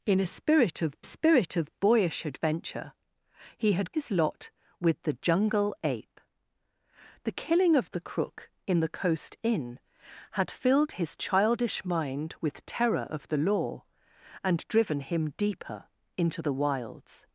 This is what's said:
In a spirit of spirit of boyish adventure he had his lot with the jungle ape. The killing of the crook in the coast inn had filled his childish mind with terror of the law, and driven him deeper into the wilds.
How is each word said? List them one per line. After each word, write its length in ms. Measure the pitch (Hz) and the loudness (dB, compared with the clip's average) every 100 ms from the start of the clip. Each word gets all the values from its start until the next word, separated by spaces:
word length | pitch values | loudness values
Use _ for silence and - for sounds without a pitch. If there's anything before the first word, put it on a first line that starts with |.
In 140 | - 185 | 2 2
a 60 | |
spirit 560 | 180 - - 311 202 - | 2 0 2 4 2 0
of 160 | 156 - | -4 -2
spirit 540 | - - 320 311 180 175 | -4 2 4 4 4 -2
of 160 | 147 _ | -4 _
boyish 460 | 202 233 175 - 156 | 2 4 2 -2 -8
adventure 680 | 127 160 160 - - 147 _ _ _ _ _ - _ | -2 -2 -2 -4 -10 -12 _ _ _ _ _ -20 _
he 180 | 214 | 2
had 200 | 185 185 | 2 0
his 200 | 311 - | -4 0
lot 400 | 180 156 - - _ _ _ | 0 0 -2 -18 _ _ _
with 200 | 170 156 | 0 0
the 100 | - | -2
jungle 640 | 131 - 170 214 208 202 - | -2 0 2 2 2 -2 -2
ape. 360 | 151 117 - - _ _ _ _ _ _ _ _ - - | -4 -4 -8 -20 _ _ _ _ _ _ _ _ -20 -8
The 80 | - | -8
killing 440 | - - 339 359 302 | -8 0 4 6 4
of 160 | 190 | 2
the 80 | 170 | -8
crook 500 | - - 143 - - _ - | -6 -4 -4 -6 -20 _ 0
in 140 | 175 | 0
the 80 | 160 | 0
coast 480 | - 185 160 - - | -2 -2 -2 -4 -4
inn 340 | 226 208 120 123 _ _ - - - | -2 -2 -4 -10 _ _ -20 -20 -8
had 180 | - 185 | -4 -4
filled 420 | - 254 277 302 | 0 2 2 0
his 240 | - 165 - | -2 -4 -4
childish 680 | - 190 214 233 240 - | 0 2 2 0 -2 -4
mind 500 | 180 170 143 139 160 - | -2 -2 -2 -4 -6 -4
with 260 | 156 - - | -4 -4 -10
terror 400 | - 240 165 117 | -2 0 0 -2
of 200 | 147 - | -8 -4
the 100 | 147 | 0
law, 460 | 170 208 123 127 _ _ _ _ - - | 0 0 -2 -6 _ _ _ _ -20 -6
and 220 | 190 175 - | -2 -2 2
driven 340 | 220 220 147 | 0 2 -4
him 300 | 135 170 151 | -2 -2 -2
deeper 560 | - 208 190 - 104 - _ _ - | -2 -2 -2 -10 -12 -12 _ _ -2
into 240 | 170 165 | 0 0
the 100 | 147 | -2
wilds. 720 | 135 147 135 113 113 - - - | 0 0 0 -4 -12 -14 -16 -14